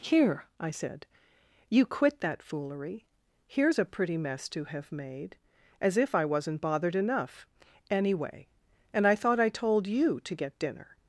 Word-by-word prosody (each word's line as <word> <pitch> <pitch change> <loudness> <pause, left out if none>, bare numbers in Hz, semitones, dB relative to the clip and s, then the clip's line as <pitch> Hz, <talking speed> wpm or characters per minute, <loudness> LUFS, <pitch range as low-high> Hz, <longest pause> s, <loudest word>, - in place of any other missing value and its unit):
"Here," 310 - +4
I 165 -1 -4
said, 155 - -8 0.6
"you 255 +3 +6
quit 290 0 +2
that 160 -5 -2
foolery! 145 +7 -8 0.4
Here's 305 +4 +3
a - - +5
pretty 180 -4 -3
mess 140 -4 -4
to 155 - -6
have 145 0 -10
made, 140 -1 -10 0.5
as 195 +3 +2
if 260 +3 +3
I 160 - +4
wasn't 150 +1 -2
bothered 165 +3 0
enough 225 +8 -1 0.4
anyway! 195 -1 -1 0.5
And 210 -1 +3
I 205 +1 +8
thought 240 +2 +3
I 225 - +5
told 215 -3 +1
you 285 +10 +2
to 180 - -7
get 145 -3 -6
dinner!" - - -7
190 Hz, 160 wpm, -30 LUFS, 155-225 Hz, 0.6 s, I